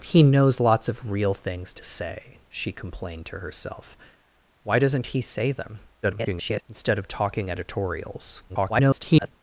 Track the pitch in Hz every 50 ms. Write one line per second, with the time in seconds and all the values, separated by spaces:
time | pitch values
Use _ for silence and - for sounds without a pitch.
0 | - - - 170 151 139 139 139 139 135 127 - 120 113 110 113 - - 117 -
1 | - 107 101 101 104 98 98 - - 95 92 90 90 - - - - - - -
2 | 87 82 - - - - - - _ _ - - - 104 92 - - 87 - -
3 | 92 90 82 82 85 - - 90 92 - - - - - - - - - - _
4 | - - _ _ _ _ _ _ _ _ _ _ _ - 104 123 139 135 135 135
5 | 120 - - 135 120 - - - 110 131 135 - - - 110 104 - - _ _
6 | - 101 95 104 113 107 92 85 - - 110 92 - - 107 - - - 107 98
7 | 98 - - - 104 101 - 113 98 92 87 - 87 - - 101 98 90 85 80
8 | - - - - - - - - - _ - - 98 95 110 120 135 139 135 -
9 | - - 160 151 - - _ _